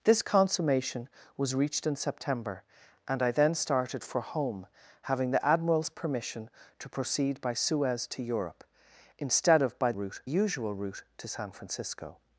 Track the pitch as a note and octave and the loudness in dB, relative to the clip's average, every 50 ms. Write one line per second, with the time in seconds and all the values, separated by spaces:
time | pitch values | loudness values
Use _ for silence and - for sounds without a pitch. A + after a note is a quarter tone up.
0 | _ G#3+ A3+ A3 - - - G3 G3 F#3+ - - E3+ D3+ C3+ C3 B2+ - - - | _ 6 4 4 2 4 4 4 6 4 2 0 2 2 2 2 2 -2 -6 -8
1 | - - _ - - - _ - C#3 B2+ C3 C3 C#3+ D3 - - - D#3 C#3+ - | -8 -10 _ -20 -20 -16 _ -2 -2 0 2 0 0 0 0 -2 -2 -2 -2 0
2 | - D3 - - - - C3+ A#2+ A2 A2+ F#2+ - _ _ _ - - - _ _ | -4 -6 -6 -4 -4 -2 -2 -2 -2 -6 -6 -8 _ _ _ -20 -20 -20 _ _
3 | _ - C3+ B2+ B2+ B2 A#2+ D3 D3 D3+ E3 - - - C#3+ C3 B2+ B2 - B2 | _ -4 0 2 2 2 6 6 4 4 4 0 0 0 2 0 0 0 -6 -8
4 | - - - C3 A#2 - - D#3+ C#3+ B2+ G#2+ F#2+ F#2 - _ - - - - _ | -8 -2 -4 -4 -4 -2 -4 -2 -2 -2 -4 -6 -10 -14 _ -20 -20 -20 -20 _
5 | - - C3+ B2 C3 B2+ B2+ - - C#3+ D#3+ E3+ E3 E3+ E3 D#3+ D#3+ - _ - | -4 -4 -2 0 0 0 0 2 4 4 2 2 4 2 2 2 0 -4 _ -6
6 | - D#3 C#3 A#2+ - - - A#2 A2 C#3+ _ - - - _ _ - B2+ - C#3 | -4 -2 -2 -2 -4 -6 -10 -10 -10 -12 _ -20 -20 -20 _ _ -16 -8 -4 -4
7 | B2+ - - - C#3 C#3 C3+ - - B2+ A#2+ - - - D#3+ D3 C#3+ C3 B2 A#2 | -4 -2 -2 0 0 -2 -2 -2 -4 -4 -2 -2 -2 0 0 2 2 0 0 -2
8 | - - - - B2 A#2 A#2+ A2 F#2+ E2 - _ - _ _ _ _ - - - | -6 -8 -8 -8 -4 -2 -2 -2 -2 -4 -6 _ -20 _ _ _ _ -20 -20 -20
9 | - - _ - D3 B2+ - - - F3 E3 D3+ C#3 A#2+ - _ C3 A#2+ A2+ G2 | -20 -20 _ -8 -4 -2 -2 2 6 6 6 6 6 2 0 _ 0 0 0 -2
10 | G2+ F#2+ - - _ B2+ C#3+ F#3+ G#3+ G#3 - C3+ A#2 G#2+ G2+ G2 G2+ G2 F#2 - | -6 -6 -8 -10 _ -2 0 0 0 0 -2 -2 -4 -4 -4 -4 -4 -6 -6 -10
11 | - _ _ - - A2+ - - A2 G2+ G2 - G#2 G2 - - G#2+ - - - | -16 _ _ -12 -10 -10 -6 -8 -8 -8 -10 -14 -10 -8 -8 -8 -6 -8 -8 -10
12 | - D2+ D2 _ _ _ _ | -10 -12 -12 _ _ _ _